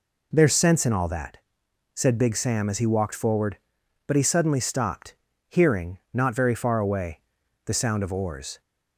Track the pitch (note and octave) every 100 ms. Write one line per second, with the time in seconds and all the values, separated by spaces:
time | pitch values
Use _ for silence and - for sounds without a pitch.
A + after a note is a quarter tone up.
0 | _ _ _ C#3 D#3 - E3+ E3 B2+ G2+
1 | F2 E2+ C#2 - _ _ _ _ _ -
2 | C#3 A2+ B2 G#2 C3 A2 G#2 G2 A2+ A2
3 | G#2+ - A2+ A2 G#2 F2 _ _ _ _
4 | - C#3+ C3+ F3 D#3+ C#3 - C3+ A2 -
5 | - _ _ _ _ F3+ E3+ G2+ E2+ F#2+
6 | _ A#2+ C3 A#2 B2 A2+ B2 A2+ G2+ G2+
7 | F2 D#2+ _ _ _ _ - A2 B2 G#2+
8 | F#2+ F#2+ F#2+ C#2 - - _ _ _